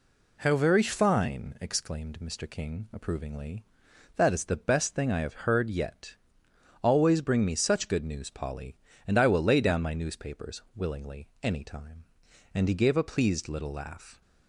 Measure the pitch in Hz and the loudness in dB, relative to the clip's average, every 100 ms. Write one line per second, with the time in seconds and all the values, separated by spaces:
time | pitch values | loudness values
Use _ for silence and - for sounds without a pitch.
0 | _ _ _ _ 147 143 151 190 220 - | _ _ _ _ 2 4 6 4 2 2
1 | 208 151 78 67 69 - 87 - - 78 | 4 4 2 -4 -10 -10 -6 -6 -4 -8
2 | 78 78 82 - 78 - 76 85 107 - | -6 -10 -10 -10 -10 -8 -6 -6 -10 -8
3 | - 80 76 73 73 101 _ _ _ - | -4 -4 -4 -8 -8 -10 _ _ _ -20
4 | - - 165 87 - - - 135 - - | -14 2 2 2 -2 -2 0 0 0 -2
5 | 139 87 78 - - 117 117 90 73 _ | 0 0 -2 -4 0 0 0 -2 -4 _
6 | - _ _ _ _ _ _ _ 117 139 | -20 _ _ _ _ _ _ _ 2 6
7 | 160 165 139 120 98 78 - 202 - 87 | 6 4 2 2 2 0 0 0 0 -2
8 | 76 71 67 - 67 65 67 - _ - | -2 -8 -10 -8 -8 -8 -12 -16 _ -16
9 | - 104 127 87 85 143 104 85 80 80 | 0 4 6 4 4 4 4 2 0 -2
10 | 80 - - 73 - - _ 107 87 71 | -4 -6 -12 -10 -12 -14 _ -6 -4 -4
11 | 71 71 73 _ 123 78 69 76 73 82 | -10 -14 -16 _ -4 -4 -6 -14 -14 -18
12 | - _ _ - _ 101 95 92 123 147 | -20 _ _ -20 _ 0 0 4 2 2
13 | 156 - 113 85 - 76 73 71 71 78 | -2 2 2 2 -4 -6 -6 -8 -10 -14
14 | - - _ _ | -20 -20 _ _